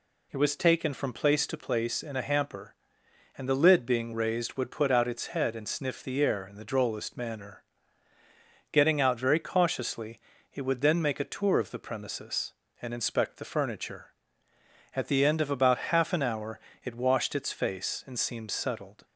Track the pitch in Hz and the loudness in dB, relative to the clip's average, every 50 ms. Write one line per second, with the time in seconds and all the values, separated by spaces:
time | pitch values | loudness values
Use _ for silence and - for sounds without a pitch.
0 | _ _ _ _ _ _ - 135 147 143 - - - 170 165 165 - 151 139 - | _ _ _ _ _ _ 0 0 0 0 0 4 4 4 4 4 0 -4 -2 -2
1 | - 131 117 - - 147 147 147 - - - - - - 127 117 113 117 - - | -4 -6 -4 0 2 2 4 2 0 -4 -6 -8 -2 -2 0 0 0 -2 -4 -6
2 | - 156 131 131 120 - 143 147 143 - - 98 101 - _ _ _ _ _ _ | -8 -4 -6 -4 -2 0 0 0 0 -2 -6 -12 -12 -14 _ _ _ _ _ _
3 | _ _ _ _ _ _ _ - 131 127 135 135 151 180 185 151 120 120 123 117 | _ _ _ _ _ _ _ -8 -2 -2 2 6 8 8 6 6 4 0 0 0
4 | 117 117 113 113 113 113 113 120 117 - - - 131 123 - - 147 131 131 120 | 0 -4 -2 0 0 0 0 -2 -4 -4 -4 -4 -4 -4 0 0 2 4 4 4
5 | 120 123 120 - - - - 170 147 117 110 113 107 - - - 131 131 123 - | 4 2 -2 -6 -8 -6 -2 -2 -2 -2 -2 -4 -6 -6 -6 -4 -4 -6 -6 -6
6 | - 135 127 139 147 131 110 98 95 98 101 101 107 104 131 135 127 117 107 107 | -8 -4 0 2 2 2 2 -2 -4 -10 -12 -14 -8 -2 0 2 2 2 0 -4
7 | - - _ 123 123 117 113 107 101 101 101 - _ _ _ _ _ _ _ _ | -6 -8 _ -6 -6 -6 -6 -8 -10 -14 -16 -18 _ _ _ _ _ _ _ _
8 | _ _ _ _ _ _ _ _ _ _ _ _ _ _ - 147 143 156 151 147 | _ _ _ _ _ _ _ _ _ _ _ _ _ _ 2 4 4 4 2 2
9 | 135 131 123 117 127 131 147 165 - - - 185 175 165 - - 120 - - - | 2 2 0 2 2 2 2 2 0 0 2 2 2 2 0 -4 -4 -6 -6 -6
10 | 110 110 117 _ _ _ _ _ _ _ _ 156 131 131 135 123 131 151 160 175 | -8 -10 -10 _ _ _ _ _ _ _ _ -6 -2 -2 0 2 4 2 4 4
11 | 160 147 135 - 143 - - - 202 202 175 127 107 - - 113 - - 117 104 | 0 0 0 -2 -4 -6 -4 0 2 4 4 4 2 0 -6 -10 -6 -8 -8 -8
12 | 104 98 - - 113 110 - - - - _ _ _ _ _ _ - 117 120 120 | -6 -8 -8 -8 -8 -6 -6 -6 -6 -8 _ _ _ _ _ _ -8 -6 -4 -2
13 | - - _ 127 113 - _ - 143 - - 156 143 127 110 - - - 107 92 | -2 0 _ 2 2 2 _ -12 -12 -2 -2 0 0 0 -4 -8 -8 -10 -10 -14
14 | - - _ _ _ _ _ _ _ _ _ _ _ _ _ _ _ _ - 135 | -16 -20 _ _ _ _ _ _ _ _ _ _ _ _ _ _ _ _ -4 -4
15 | 127 - 139 135 139 147 156 156 156 139 143 123 131 127 127 - - - - 165 | 0 2 2 4 4 4 4 2 0 0 2 4 6 4 4 4 0 2 2 2
16 | 165 - - 160 143 123 113 110 107 110 110 - - - - _ _ 127 117 117 | 2 2 0 0 0 0 -2 -4 -4 -6 -8 -10 -14 -20 -20 _ _ -8 -6 0
17 | 123 127 131 127 - - - 139 - - - - 123 110 95 92 - - - - | 2 2 4 2 0 -2 -4 -4 -4 -4 -4 -2 -2 -2 -2 -4 -6 -6 -6 -8
18 | - - 127 120 - - 123 113 110 104 - - - 135 117 - 101 95 104 - | -10 -8 -4 -4 -2 -2 -4 -8 -6 -6 -6 -4 -2 -4 -4 -4 -8 -16 -18 -20
19 | - _ _ | -20 _ _